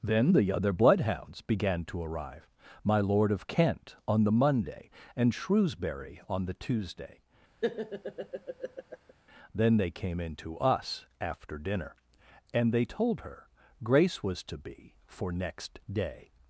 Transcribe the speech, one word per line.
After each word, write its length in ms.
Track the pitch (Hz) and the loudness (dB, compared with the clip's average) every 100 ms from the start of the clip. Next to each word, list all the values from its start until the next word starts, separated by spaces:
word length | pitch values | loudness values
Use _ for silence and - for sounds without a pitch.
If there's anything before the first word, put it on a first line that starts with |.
Then 300 | 104 110 139 | 2 4 6
the 180 | 175 95 | 6 4
other 220 | 90 101 | 2 0
bloodhounds 680 | 90 120 196 113 87 - - | 4 6 6 2 -4 -8 -16
began 440 | - 107 101 87 | -4 0 0 -2
to 160 | 82 87 | -4 -6
arrive; 480 | 80 80 69 - - _ - - 104 | -4 -6 -8 -12 -20 _ -20 -4 2
my 160 | 107 | 2
lord 300 | 98 101 104 | 4 4 2
of 160 | 98 - | 0 -2
Kent 500 | - 165 92 - - - | 2 2 0 -10 -10 0
on 160 | 107 | 4
the 80 | 104 | 4
Monday 580 | 113 139 135 95 - - - - | 4 4 2 -2 -8 -18 -20 -14
and 200 | - 120 | 0 0
Shrewsbury 880 | - - 208 185 87 87 69 67 71 - | 0 0 2 2 0 -6 -6 -12 -16 -6
on 160 | 95 90 | -4 -4
the 80 | |
Tuesday. 680 | - - 117 92 - 71 - _ _ _ _ 233 214 - 202 - - 196 185 - - - - - - - _ _ - - | -6 -2 -2 -2 -10 -16 -16 _ _ _ _ -4 -4 -10 -10 -12 -12 -12 -12 -12 -12 -12 -14 -18 -20 -20 _ _ -20 -12
Then 220 | 98 113 113 | 0 4 4
they 120 | 90 | 2
came 320 | - 95 87 | -2 -6 -4
in 140 | 85 78 | -6 -8
to 220 | 82 82 | -10 -2
us 480 | 131 113 - - - _ | 0 0 -4 -12 -14 _
after 380 | 85 80 - 78 | -8 -8 -10 -8
dinner; 380 | 85 101 73 - _ _ _ - _ | -4 -4 -6 -14 _ _ _ -20 _
and 180 | 123 117 | 0 2
they 140 | 120 | 2
told 360 | 120 - 240 185 | 0 0 0 0
her 280 | - - _ _ _ _ | -6 -16 _ _ _ _
Grace 400 | 113 135 185 - | 4 4 4 0
was 200 | 101 90 | -4 -4
to 160 | - 78 | -8 -12
be 360 | 69 - - _ _ | -12 -16 -20 _ _
for 260 | - 95 | -8 -4
next 460 | 87 87 - - - - | -2 -4 -6 -16 -16 -6
day. 380 | 101 85 - - _ | -4 -4 -6 -20 _